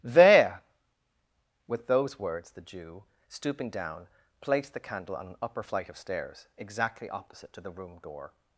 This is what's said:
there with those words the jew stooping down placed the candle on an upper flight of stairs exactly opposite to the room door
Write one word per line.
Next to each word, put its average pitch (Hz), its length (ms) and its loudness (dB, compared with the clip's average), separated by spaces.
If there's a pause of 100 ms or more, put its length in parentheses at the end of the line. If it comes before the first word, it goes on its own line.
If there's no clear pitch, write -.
there 135 600 8 (1040)
with 117 200 -6
those 131 320 2
words 85 320 -6
the 92 100 -16
jew 87 420 -16 (240)
stooping 143 420 -6
down 87 380 -8 (340)
placed 139 320 -2
the 123 60 -10
candle 95 360 -10
on 92 120 -10
an 92 140 -14
upper 117 220 -6
flight 95 280 -6
of 87 80 -18
stairs 73 500 -10 (100)
exactly 107 520 -6
opposite - 440 -14
to 90 80 -18
the 92 100 -12
room 87 300 -14
door 73 320 -14 (240)